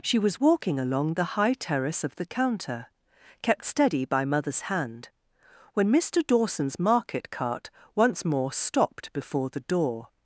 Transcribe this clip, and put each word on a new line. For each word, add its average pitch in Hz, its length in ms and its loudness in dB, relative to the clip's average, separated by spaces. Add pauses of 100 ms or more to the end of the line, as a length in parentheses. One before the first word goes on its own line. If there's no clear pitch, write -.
She - 140 0
was 202 240 0
walking 285 380 4
along 135 340 0
the 175 240 -2
high 214 160 2
terrace 147 500 -2
of 143 120 -6
the 180 100 -6
counter, 196 640 -4 (560)
kept - 220 2
steady 202 380 2
by 135 220 0
mother's 143 360 0
hand, 123 480 -6 (680)
when 202 160 4
Mister 330 320 2
Dawson's 226 560 0
market 202 500 0
cart - 400 -6 (240)
once 214 320 2
more 135 260 0
stopped - 640 -2
before 135 380 -4
the 135 100 -8
door. 127 500 -2 (140)